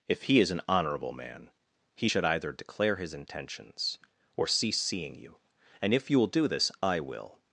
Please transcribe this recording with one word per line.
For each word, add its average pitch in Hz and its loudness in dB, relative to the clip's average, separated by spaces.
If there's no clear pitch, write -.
"If - 0
he 139 6
is 90 6
an 85 -2
honorable 73 0
man 62 -12
he 113 0
should 95 2
either 80 0
declare 104 -2
his 87 -8
intentions - -10
or - 2
cease - 0
seeing 78 -4
you; - -18
and 101 2
if 135 0
you 139 6
will 110 6
do 156 2
this, 76 0
I 92 2
will. 58 -10